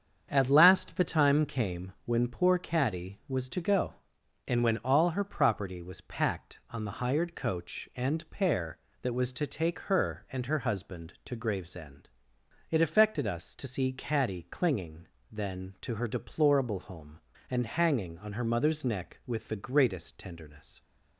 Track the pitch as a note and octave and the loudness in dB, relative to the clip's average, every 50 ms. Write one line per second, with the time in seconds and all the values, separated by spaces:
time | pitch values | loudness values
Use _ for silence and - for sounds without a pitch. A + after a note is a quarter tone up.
0 | _ _ _ _ _ _ D3+ C#3+ C3 B2+ C#3 D3+ E3 F#3 F#3+ - - - - - | _ _ _ _ _ _ 2 2 4 6 8 8 8 8 8 6 0 -6 -2 -2
1 | F3 - - E3 D3 C#3+ C#3 D3+ D#3 - - C3 A2+ F#2+ F2 F2 F2+ F#2 - _ | -2 2 2 4 4 6 4 4 2 0 0 -2 -2 0 -2 -4 -8 -10 -12 _
2 | _ - A#2 A#2+ A#2+ A#2+ - - F3+ F3+ F3+ F3 - - - E3 C#3 A2+ F#2 F2 | _ 0 2 2 2 0 0 2 2 4 4 2 0 -2 -2 0 0 0 -2 -4
3 | F2+ F#2 G2 - _ - C3 C3 B2+ - - F#3 D#3+ - G3+ F3+ G#2 - - - | -6 -8 -12 -14 _ -4 -4 -4 -4 -2 -6 -4 0 2 2 2 2 -2 -6 -14
4 | _ _ _ _ _ _ _ _ _ - B2 A#2+ A#2+ A#2 A2 - - B2+ C3+ D3+ | _ _ _ _ _ _ _ _ _ 0 2 2 4 2 2 0 2 2 4 4
5 | E3+ F3 D#3+ G3 G3 - - - D3+ A#2+ - - G#2 F2+ F#2 F2+ E2+ F2+ F2+ - | 4 2 2 -2 -4 -4 0 2 2 2 2 0 -6 -6 -6 -8 -8 -10 -10 -12
6 | _ _ - - D#3+ B2+ F2 D#2+ _ _ - - _ _ - A2+ G#2+ G2+ F#2 - | _ _ -4 0 0 0 0 -4 _ _ -20 -20 _ _ -6 -4 -4 -4 -4 -4
7 | B2 B2 C3+ D#3 F3 E3+ _ - - A#2+ F#2+ F2 - - - - - - _ - | -2 0 0 0 -2 -4 _ -4 -2 -2 -2 -2 -6 -8 -12 -12 -12 -12 _ -4
8 | B2 C3+ D3+ D#3+ - _ - - G3+ F3 A#2+ F#2 E2+ D#2+ - _ _ _ _ _ | -2 0 0 -2 -4 _ -4 0 0 2 2 0 -2 -4 -8 _ _ _ _ _
9 | - B2+ A#2+ B2 B2+ B2+ B2+ - D3+ C#3+ - - D#3+ E3+ E3+ - - - G3+ E3+ | -4 -2 0 0 -2 -2 -2 -4 -4 -4 -2 -2 -2 -2 -2 -4 -2 0 2 2
10 | G2+ E2+ D#2 - - _ - C3 B2+ A#2+ D#3 C#3+ - B2+ G#2 F#2+ - - F#2 E2+ | 2 0 -2 -8 -12 _ -6 -6 -2 -2 -2 -2 0 0 -2 -2 -4 -8 -10 -10
11 | E2 E2+ - _ _ - B2 A2+ A2+ A2+ G2+ F#2+ F2 - - F2+ D#2 C#2+ C#2 C#2+ | -10 -12 -14 _ _ -10 -8 -4 -2 -2 -2 -2 -4 -8 -10 -10 -10 -10 -14 -18
12 | - - _ _ _ _ _ _ _ _ _ _ - _ E3 D#3 E3 D3+ - G#3+ | -20 -20 _ _ _ _ _ _ _ _ _ _ -6 _ 2 2 2 4 6 4
13 | A3 G#3+ G#3+ - B2+ G#2 F2 E2+ - - - - - B2 - - C3 C3 C3 - | 4 4 4 -2 0 0 -2 -2 -6 -10 -8 -6 -6 -4 0 0 0 0 -2 -4
14 | - - D3+ C#3+ C3 G#2 F#2+ F2+ E2+ _ - - F3+ E3+ C3+ G2+ F2 D#2+ D#2 D#2+ | -4 0 2 2 2 0 -2 -6 -8 _ -4 0 2 2 2 0 -2 -6 -10 -14
15 | E2+ - _ _ _ _ A2+ A2 G#2 G2 F#2 F#2 F#2 F#2+ G2 _ - - A2+ G#2 | -16 -18 _ _ _ _ -6 -4 -2 -2 -2 -4 -6 -8 -10 _ -6 -4 -2 -2
16 | A#2+ A2 A2 A2+ - - - - D#3 D3 C#3+ C#3 C3+ A#2 G#2 F2+ - - F2+ D#2+ | -2 -2 -2 -4 -6 -6 0 4 4 6 6 4 2 0 -2 -4 -4 -8 -12 -10
17 | D2+ D2+ D#2 - _ _ _ - _ - B2+ B2 A#2+ A2 - - E3+ E3 D3 A#2 | -10 -12 -16 -18 _ _ _ -20 _ -2 0 0 0 0 0 0 2 2 2 0
18 | F#2+ E2+ E2 E2 G2 G#2+ G2+ A2+ A#2+ A2+ A#2 A#2 B2+ D#3 D#3+ D3 - B2 A2 F#2 | 0 -4 -8 -8 -8 -6 -4 -2 0 0 2 2 2 2 0 2 0 0 0 -2
19 | E2+ _ - - _ - A#2+ A2 - - A2 G2 - - B2+ D3 C3+ A#2+ F#2+ E2+ | -4 _ -14 -16 _ -4 -4 -4 -2 -4 -6 -6 -6 0 2 4 4 4 2 -4
20 | - - - - - F#2+ E2+ E2 D#2+ D2 D2 D2 - - - - _ _ _ _ | -8 -10 -12 -10 -10 -10 -8 -8 -12 -14 -16 -16 -14 -14 -14 -16 _ _ _ _
21 | _ _ _ | _ _ _